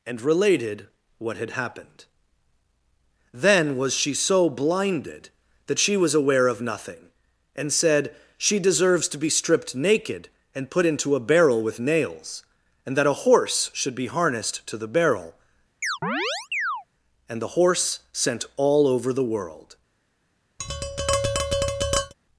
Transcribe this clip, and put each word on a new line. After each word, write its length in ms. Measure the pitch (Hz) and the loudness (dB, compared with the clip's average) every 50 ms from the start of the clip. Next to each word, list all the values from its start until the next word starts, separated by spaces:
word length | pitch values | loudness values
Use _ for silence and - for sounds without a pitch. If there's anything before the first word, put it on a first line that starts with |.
| _ | _
and 160 | 117 123 113 | -10 -10 -4
related 640 | 113 151 160 175 202 208 180 147 120 107 104 104 101 _ _ _ _ _ _ | 0 0 2 2 4 4 2 2 0 -6 -8 -8 -12 _ _ _ _ _ _
what 200 | _ 113 113 104 | _ -8 -8 -6
had 140 | 101 113 110 | -6 -8 -6
happened. 540 | - 131 123 113 - - 76 73 _ - - _ _ _ _ _ _ _ _ _ _ _ _ _ _ _ _ _ _ _ _ _ _ _ _ _ - | -4 -6 -6 -6 -8 -12 -18 _ _ -20 -20 _ _ _ _ _ _ _ _ _ _ _ _ _ _ _ _ _ _ _ _ _ _ _ _ _ -10
Then 440 | 123 139 196 208 180 156 147 139 | 0 4 4 4 4 4 0 0
was 160 | 127 135 131 - | -2 -2 -2 -2
she 200 | - - 147 131 | -2 -2 -2 -2
so 360 | - - - 190 185 175 160 | -4 0 2 4 4 4 2
blinded 800 | 127 120 139 156 170 190 196 202 185 143 104 - 76 - - - _ _ _ _ _ _ _ | 0 0 0 0 0 0 0 -2 -2 -4 -6 -10 -16 -16 -20 -20 _ _ _ _ _ _ _
that 140 | - 143 - | -4 -2 0
she 160 | - 196 208 | 0 0 2
was 180 | 196 175 156 139 | 2 2 2 2
aware 340 | 156 139 139 139 131 127 | 2 2 4 4 4 4
of 140 | 127 120 107 | 2 0 -2
nothing 480 | 120 120 107 101 - - 87 82 87 _ _ _ _ _ _ _ _ _ _ | -6 -8 -8 -8 -10 -16 -16 -18 -20 _ _ _ _ _ _ _ _ _ _
and 180 | 139 143 147 - | -8 -6 -2 -2
said, 420 | - - 160 151 147 139 - - - _ _ _ | 2 2 4 4 4 2 -2 -10 -16 _ _ _
"She 220 | _ - - 208 208 | _ -2 0 0 2
deserves 480 | 170 190 175 147 180 185 180 165 - - | 2 2 2 4 4 4 4 2 0 -4
to 80 | - | -4
be 120 | 147 151 156 | -4 -2 -2
stripped 460 | - - - - 165 135 - - - | -2 -2 2 2 2 2 2 -6 -6
naked, 540 | 127 147 190 220 220 - - 110 87 80 - _ _ _ _ _ | -2 2 2 2 2 0 -6 -10 -10 -12 -18 _ _ _ _ _
and 180 | 139 135 131 | -10 -10 -2
put 160 | - 175 175 | 0 2 2
into 280 | 165 151 127 - 143 139 | 2 0 0 0 0 0
a 40 | 135 | 0
barrel 420 | 117 110 151 175 170 143 120 113 | 2 2 4 6 6 6 4 2
with 180 | 110 110 104 - | 0 -2 -4 -4
nails, 640 | 120 139 160 160 135 92 82 78 - - - - _ _ _ _ _ _ _ _ _ | -2 0 0 0 0 -2 -6 -12 -14 -16 -16 -16 _ _ _ _ _ _ _ _ _
and 120 | 123 135 | -2 0
that 80 | 147 143 | 2 2
a 160 | 147 135 - | 2 0 2
horse 480 | - 254 247 180 110 98 - - - - - | 6 6 6 6 6 2 -2 -4 -4 -4 -6
should 220 | - - 143 120 | -6 -6 -6 -4
be 120 | 117 127 | -6 -8
harnessed 580 | 110 117 165 175 156 123 110 101 - - - _ | -4 -2 0 0 0 0 -2 -6 -6 -8 -8 _
to 100 | - - | -12 -10
the 120 | 107 110 | -10 -10
barrel, 480 | 110 113 170 170 156 120 92 85 80 _ _ _ _ _ _ _ _ _ _ - - - - - - - 302 370 480 622 784 932 _ - 1077 1077 1077 1077 906 - _ _ _ _ _ _ _ _ - | -2 0 2 2 2 0 0 -4 -14 _ _ _ _ _ _ _ _ _ _ -6 -6 -6 -6 -4 -4 -4 -4 -4 -4 -6 -8 -8 _ -6 -6 -4 -6 -6 -8 -12 _ _ _ _ _ _ _ _ -12
and 120 | 120 113 | -8 -8
the 140 | 113 101 - | -8 -4 0
horse 460 | 165 175 180 180 - - - - - _ _ | 2 2 4 2 0 -2 -4 -4 -8 _ _
sent 320 | - - - 143 120 110 - - _ | -8 -4 -2 -2 -2 -4 -8 -10 _
all 320 | - 139 143 143 147 147 131 | 0 2 4 4 6 4 4
over 240 | 127 123 113 131 | 4 2 0 -2
the 120 | 123 131 131 | -2 -2 -2
world." 520 | 113 110 104 92 82 78 76 - _ - _ _ _ _ _ _ _ _ _ _ _ _ _ _ _ _ _ - - - - 571 554 - - 554 - 571 554 - - - 554 554 - 554 - 571 554 554 554 554 554 554 554 - - - _ _ _ _ | -2 -2 -4 -6 -8 -14 -18 -20 _ -20 _ _ _ _ _ _ _ _ _ _ _ _ _ _ _ _ _ -14 -12 -10 -8 -8 -8 -6 -4 -2 0 0 0 0 0 -2 -2 -2 -2 -2 -2 -2 -2 -2 -4 -2 0 0 -2 -2 -4 -16 _ _ _ _